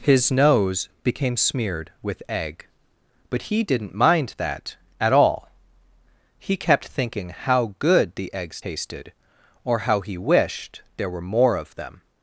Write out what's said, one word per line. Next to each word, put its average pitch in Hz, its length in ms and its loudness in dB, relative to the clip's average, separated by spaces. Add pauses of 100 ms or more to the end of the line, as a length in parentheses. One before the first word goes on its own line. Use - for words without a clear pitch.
His 135 300 4
nose 127 580 4 (140)
became 123 340 0
smeared 92 540 -2 (100)
with 101 260 -6
egg, 82 380 -6 (640)
but 127 140 -4
he 214 200 0
didn't 113 300 -2
mind 135 440 2
that - 380 -6 (260)
at 113 100 2
all. 131 400 2 (880)
He - 160 -2
kept - 320 2
thinking 110 440 -6
how 120 480 -2
good 143 360 2
the 95 180 -6
eggs 90 280 -10
tasted - 560 -10 (520)
or 117 160 0
how 107 200 2
he 92 180 -8
wished 110 640 0 (140)
there 95 140 -4
were 87 120 -6
more 107 340 2
of 78 200 -8
them. 78 260 -12 (200)